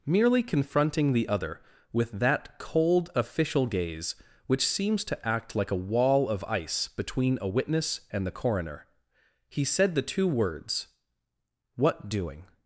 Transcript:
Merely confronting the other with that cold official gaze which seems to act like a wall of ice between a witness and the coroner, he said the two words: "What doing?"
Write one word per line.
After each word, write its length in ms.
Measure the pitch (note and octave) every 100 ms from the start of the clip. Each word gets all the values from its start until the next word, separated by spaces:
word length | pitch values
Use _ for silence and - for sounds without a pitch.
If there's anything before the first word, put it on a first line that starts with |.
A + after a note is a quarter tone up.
Merely 380 | - F#3+ A#3+ B3
confronting 680 | A#3+ D3 C#3 D3+ D3+ D#3 D3
the 140 | B2 A2
other 340 | G#2 D#2+ - - _ _
with 180 | A#2 A#2 G2
that 380 | A#2+ D3 - _
cold 500 | - D#3+ E3 F3+ E3+
official 520 | C3 A#2 - D#3 C#3+ B2+
gaze 480 | F#2+ E2+ D#2+ E2 - - _ -
which 180 | C3+ -
seems 380 | - G3+ G#3+
to 220 | - - A2+
act 280 | A2+ -
like 160 | A2 G2+
a 40 |
wall 520 | F#2 F#2+ A2+ C3 C#3 C3+
of 160 | G2+
ice 440 | - G#2+ D#2 - -
between 480 | - G2+ - C3 C3
a 80 |
witness 640 | G2 G#2 - D#3+ D#3 - _
and 120 | G#2
the 60 | F#2
coroner, 560 | - B2+ G2+ E2 D2 - _ _ _ _ _ _
he 160 | -
said 300 | C3+ - G3
the 80 | D#3
two 240 | C3 - F#3+
words: 640 | B2+ G2 D#2 - - - _ _ _ _ _ _ _ _
"What 340 | - D3 - G2+
doing?" 380 | G#2 E2+ D2 F2+ _